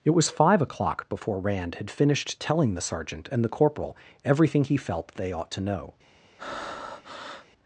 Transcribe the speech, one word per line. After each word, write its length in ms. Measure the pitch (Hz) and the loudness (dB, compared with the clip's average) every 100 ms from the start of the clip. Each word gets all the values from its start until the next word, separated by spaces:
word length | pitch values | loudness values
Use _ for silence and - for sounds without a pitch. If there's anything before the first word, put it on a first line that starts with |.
It 80 | 151 | 4
was 180 | 170 - | 4 2
five 320 | - 156 202 | 4 6 6
o'clock 460 | 135 - 92 - - | 2 -2 -4 -4 -8
before 300 | 101 - 95 | -6 -4 -2
Rand 360 | 98 98 87 | -2 -2 -4
had 160 | - 104 | -8 -10
finished 480 | - 147 143 - - | 2 4 4 -2 -8
telling 340 | - 156 131 | 0 2 2
the 80 | 85 | 0
sergeant 480 | - 82 80 80 - | -6 -6 -8 -10 -4
and 120 | 117 | -2
the 60 | 113 | -2
corporal 460 | - 151 - 78 - - _ | 4 2 2 -8 -10 -20 _
everything 380 | - 143 160 147 | 0 4 4 4
he 140 | 135 139 | 2 0
felt 360 | - 85 - | 0 -4 -6
they 160 | - 92 | -6 -4
ought 200 | 85 82 | -4 -6
to 80 | - | -4
know. 340 | 98 95 85 _ _ _ _ _ - - - - - - - - - - - _ | -2 -4 -6 _ _ _ _ _ -12 -10 -10 -12 -14 -16 -16 -14 -14 -16 -20 _